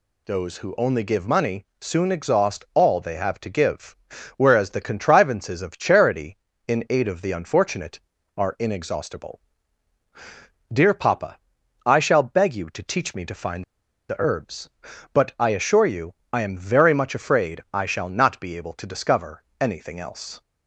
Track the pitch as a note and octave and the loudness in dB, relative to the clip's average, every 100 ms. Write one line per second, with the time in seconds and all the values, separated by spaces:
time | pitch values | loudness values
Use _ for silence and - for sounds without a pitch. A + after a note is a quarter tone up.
0 | _ _ - G2 F2+ - G2 - B2+ B2 | _ _ -6 -6 -6 -8 -10 -4 0 0
1 | G#2 G#2+ F#2 E3+ C3 F#2+ _ _ - E3 | 0 -2 0 0 0 -6 _ _ -4 -2
2 | F#3 F3+ - A2 G2+ - - D3+ F3 F2+ | 0 -2 0 2 2 -2 -2 2 2 2
3 | E2+ E2 G2 - G2+ D3 C3 D2 - _ | -4 -6 -6 -6 -6 0 0 0 -16 _
4 | _ - - - C3+ A#2 F#2+ G#2 - G#2 | _ -20 -20 2 6 6 4 -4 -6 -2
5 | - E3 E3+ A2 - F2+ F2+ - - G3 | 6 6 6 0 -8 -10 -10 -10 4 6
6 | D3+ D#2+ D2+ _ _ _ - A#2 A2+ B2+ | 6 0 -10 _ _ _ -4 -4 0 -2
7 | A2 E2+ F#2+ F2 E2+ E3 F#3+ G#2 D#2 - | -2 -4 -6 -6 0 2 2 -4 -12 -16
8 | _ _ _ - G2 - A2+ G2 E2 E2 | _ _ _ -4 -4 -2 -4 -4 -6 -8
9 | - - - - _ _ _ _ _ _ | -8 -14 -16 -18 _ _ _ _ _ _
10 | _ - - - - _ _ A2+ F#3+ - | _ -20 -20 -20 -20 _ _ 2 2 4
11 | A#2 F#2+ D2 - _ _ _ _ B2 D3 | 0 0 -6 -14 _ _ _ _ 2 2
12 | D3+ D#3+ B2 F3+ G3 A2 D#2+ - - F3+ | 6 2 4 0 0 -2 -10 -12 -8 -6
13 | - F#2+ E2+ F#2+ G2 F2 F#2 _ _ _ | -6 -10 -10 -8 -8 -8 -12 _ _ _
14 | - F#2+ D#3+ E2+ - - - _ - - | -10 -2 -2 -2 -6 -18 -18 _ -20 -20
15 | - - - - A#2 G2 - G#3 G3+ F2+ | -2 0 0 0 0 0 2 2 2 -2
16 | E2 _ _ B2 G#2 F#2+ F#2 B2+ E3 C#3+ | -10 _ _ -4 -4 -6 2 4 6 4
17 | C3 A#2+ - C3 E2+ E2 _ G2 F#2+ - | 0 -6 0 0 0 -8 _ -4 -4 -4
18 | F2+ F#2+ C3 - F#2 E2+ E2 - G2+ - | -4 2 2 2 -12 -10 -12 -12 -12 -6
19 | - A#2+ D#2+ D#2 _ _ C3 D#2+ - F2 | 0 0 0 -16 _ _ -4 -2 -10 -12
20 | E2 - - - _ _ | -12 -12 -16 -18 _ _